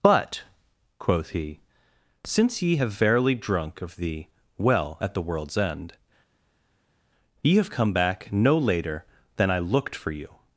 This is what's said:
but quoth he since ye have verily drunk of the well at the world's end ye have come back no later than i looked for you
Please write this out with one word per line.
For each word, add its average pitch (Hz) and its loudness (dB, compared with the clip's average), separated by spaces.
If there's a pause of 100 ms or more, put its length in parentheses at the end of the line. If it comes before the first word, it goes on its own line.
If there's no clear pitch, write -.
but - 2 (520)
quoth 85 -2
he 78 -8 (640)
since - 0
ye 170 0
have 123 -2
verily 120 2
drunk 90 -4
of 85 -10
the 80 -6 (320)
well 95 0
at 98 -6
the 92 -2
world's 80 -6
end 90 -4 (1400)
ye 165 4
have 208 4
come 107 0
back 90 0
no 127 4
later 87 -2 (300)
than 98 2
i 92 2
looked 95 -2
for - -6
you 73 -12 (160)